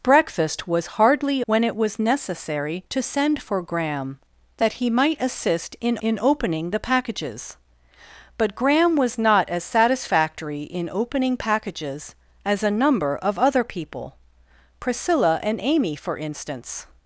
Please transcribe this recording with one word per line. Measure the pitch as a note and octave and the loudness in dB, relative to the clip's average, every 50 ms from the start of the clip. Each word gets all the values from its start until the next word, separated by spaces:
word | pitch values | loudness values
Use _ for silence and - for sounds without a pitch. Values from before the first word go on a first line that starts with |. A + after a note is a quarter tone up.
| - | 4
Breakfast | B3 C4+ D4+ D#4 - - - D#3+ D3+ - - - | 6 6 6 4 2 -2 -2 -2 -2 -2 -8 -4
was | F3+ E3+ E3+ E3 - - | -2 -2 -2 -2 -4 2
hardly | - G#3+ A#3+ D4 C4+ C#4+ C#4 C#4 C4 A#3+ | 4 6 6 6 4 2 -2 0 0 0
when | A3 G#3+ A3+ A#3 | 0 2 2 2
it | A#3 - | 0 0
was | G#3 A3 G#3+ - - | 0 -2 -2 0 0
necessary | G#3+ A3 C4 C#4+ - - E3+ - - - D3+ D3 C#3+ D3+ E3 F#3 - _ | 0 0 0 0 -2 -6 -8 -8 -6 -4 -4 -2 -2 -4 -6 -8 -8 _
to | - C4 | -4 -4
send | B3 - - C#4+ C#4+ D4+ D4+ C#4+ | -4 -2 -2 0 0 2 0 -2
for | - - G#3 F#3 | -2 -4 -4 -4
Graham, | F3 - E3+ E3+ E3 D3+ D3 C#3+ C3+ C3+ C3+ - _ _ _ _ _ _ _ - | -2 -2 -2 -2 0 0 -2 -2 -4 -6 -8 -12 _ _ _ _ _ _ _ 0
that | A3+ A3 - | 0 0 0
he | - B3 A#3+ | 0 -2 0
might | A3+ B3 C#4 D#4 D#4+ - | 2 2 2 2 0 0
assist | - B3 - - - G#3 E3 E3+ - - - _ | -2 -4 -4 -2 0 0 0 0 -2 -10 -12 _
in | - A#3+ A#3+ - | -2 -2 -2 0
in | - A3 A3 - | -2 -2 -2 2
opening | G#3 C4+ D4 D4 - F#3+ E3 D#3 D#3+ F3 | 2 2 2 2 0 -2 -2 -2 -4 -4
the | F#3 G#3+ | -4 -4
packages. | - A#3 B3+ B3+ B3+ - G3+ - E3 C3 G#2 A#2+ - - - _ _ _ _ _ _ _ _ _ - - - - - _ _ - | -2 0 0 0 0 -4 -8 -6 -8 -8 -8 -10 -14 -16 -20 _ _ _ _ _ _ _ _ _ -20 -20 -20 -20 -20 _ _ -2
But | A3 G#3 G3+ | -2 -2 0
Graham | - B3 C#4 D4 D#4 E4+ F4 E4 | 0 0 2 4 4 4 4 4
was | D4 C4 A#3+ - - | 2 2 0 0 0
not | A3 A3 G#3+ G3 E3 - | 2 4 4 4 4 2
as | F3 F3 | -2 -4
satisfactory | - - - A3+ A3+ A#3+ C4 B3+ - - G3 D#3+ D#3 D#3 _ - E3 D3+ D3 D3 D3+ | -4 0 4 4 4 4 4 0 0 0 2 2 2 2 _ -8 -8 -6 -6 -6 -8
in | - - F3+ E3+ F3 | -6 -6 -4 -4 -4
opening | - F#3+ A#3+ A#3 - C4+ B3+ C4 B3+ | -2 -4 -4 -2 0 0 0 0 -2
packages | A#3+ - A3 G#3+ G#3+ - G#3 E3 - D#3+ C#3+ C3+ D3+ - - - _ _ _ _ _ _ | -2 0 -2 -2 0 -2 -6 -8 -6 -6 -6 -6 -8 -10 -16 -20 _ _ _ _ _ _
as | G3+ G#3 G3+ A3 | -2 -2 2 2
a | G#3 | 0
number | G#3 G#3+ B3+ D4+ C4+ G3 D3+ C#3 C#3+ | 2 4 4 4 4 4 2 0 0
of | - - G3+ G3+ F3 | 0 0 -2 2 4
other | A#3 C#4 - B3+ | 2 4 4 2
people, | A3+ - - F3 D#3 - - B2+ B2 B2+ - _ _ _ _ _ _ _ _ _ _ _ _ _ | 0 0 -6 -8 -8 -8 -10 -10 -10 -12 -14 _ _ _ _ _ _ _ _ _ _ _ _ _
Priscilla | - B3+ A#3 - - - F4 D4 G3+ E3 D#3+ - - | -4 -4 -4 -2 0 0 2 4 4 4 2 2 0
and | G#3+ A3 - | -2 -4 -2
Amy, | - B3+ D#4+ E4 A#3 E3+ D3 | 0 0 2 2 2 0 -2
for | - - F#3 D3+ - | -4 -4 -6 -6 -4
instance. | D#3 D3+ D3 - - - C#3+ B2 - - - - - - - _ _ | -6 -8 -8 -8 -8 -10 -10 -10 -10 -12 -14 -14 -14 -16 -20 _ _